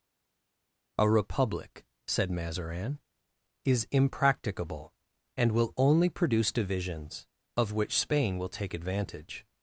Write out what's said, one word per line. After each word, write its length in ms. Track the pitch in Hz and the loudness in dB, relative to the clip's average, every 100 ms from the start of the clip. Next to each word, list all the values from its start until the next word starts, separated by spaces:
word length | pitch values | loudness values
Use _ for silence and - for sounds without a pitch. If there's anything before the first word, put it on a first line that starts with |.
| _ _ _ _ _ _ _ _ _ - | _ _ _ _ _ _ _ _ _ 0
"A 120 | 107 | 4
republic," 760 | 110 - - 123 85 - - _ _ - | 4 2 0 0 -2 -8 -20 _ _ -4
said 240 | - 92 | -2 0
Mazarin," 720 | 87 85 82 82 85 107 147 _ _ _ _ _ _ | 0 -2 -4 -4 -4 -4 -6 _ _ _ _ _ _
is 240 | - 123 - | 0 0 2
impracticable, 1040 | 135 135 - 139 135 110 - 82 82 - _ _ _ _ - | 2 2 4 0 2 -6 -6 -6 -8 -10 _ _ _ _ 0
and 160 | 120 | 2
will 220 | 113 117 - | 2 0 2
only 320 | 135 160 175 | 4 4 2
produce 440 | - 156 113 110 | 0 2 2 2
divisions 760 | - 95 95 90 80 78 - - _ _ - | 0 -2 -2 -2 -6 -10 -14 -18 _ _ -4
of 160 | 107 | -2
which 260 | 107 104 - | -2 0 -2
Spain 400 | - 147 113 92 | 0 0 0 -2
will 120 | 90 | -4
take 240 | - 98 | -4 -6
advantage." 720 | 87 87 98 98 - - - _ _ | -4 -2 -2 -2 -6 -12 -16 _ _